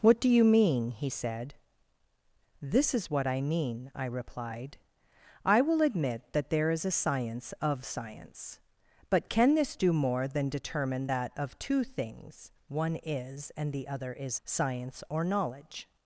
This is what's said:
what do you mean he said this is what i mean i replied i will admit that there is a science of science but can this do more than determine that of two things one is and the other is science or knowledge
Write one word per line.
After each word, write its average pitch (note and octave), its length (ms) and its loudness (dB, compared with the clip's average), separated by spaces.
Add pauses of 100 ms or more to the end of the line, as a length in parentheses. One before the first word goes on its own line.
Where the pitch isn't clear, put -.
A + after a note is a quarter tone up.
what A3+ 180 8
do - 80 0
you A#3+ 160 8
mean G3 460 6
he C3 220 -4
said A#2 420 -6 (1040)
this F#3 360 2
is G#3 160 -2
what C#3 160 0
i C3 120 0
mean C3+ 540 -2
i C3+ 120 -4
replied A#2+ 760 -8 (680)
i G#3+ 160 6
will D#4 220 2
admit D3+ 480 0
that D3 180 -2
there D#3 220 2
is E3 140 -2
a F#3 120 -2
science B2 640 -4
of C#3 240 -2
science - 760 -12 (520)
but - 180 2
can B3 240 6
this D#4 220 2
do F3+ 180 4
more C3 340 0
than C#3 220 -2
determine C3+ 580 -4
that B2+ 280 -2
of C#3+ 240 -6
two C#4 240 -2
things - 680 -10 (160)
one D#3+ 340 -2
is C#3 540 -6
and D3 160 -4
the C3+ 160 -6
other C3 240 -6
is C3 300 -8
science C3 640 -4
or D#3+ 160 -4
knowledge E3 640 -4 (180)